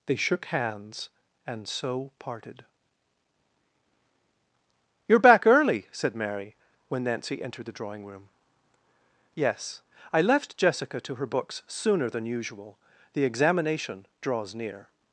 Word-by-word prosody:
They 140 - +1
shook 180 +7 0
hands 110 -2 -5 0.4
and 110 -5 -10
so 130 +3 -5
parted. 120 -4 -12 2.4
'You're 230 +2 +8
back 235 -3 +10
early,' 280 +7 +6
said 115 - -3
Mary, 105 -1 -6 0.3
when 130 -2 -4
Nancy 125 +3 -4
entered 120 -2 -10
the 115 - -11
drawing 105 0 -10
room. 100 0 -17 1.1
'Yes. - - -2 0.3
I 160 - +5
left 275 - +2
Jessica - - +1
to - - -8
her - - -5
books - - -5
sooner 195 - 0
than 115 0 -6
usual. 115 -3 -8 0.3
The 140 - +1
examination 155 - 0
draws 110 -6 -4
near. 105 -3 -10
120 Hz, 125 wpm, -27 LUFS, 105-155 Hz, 2.4 s, back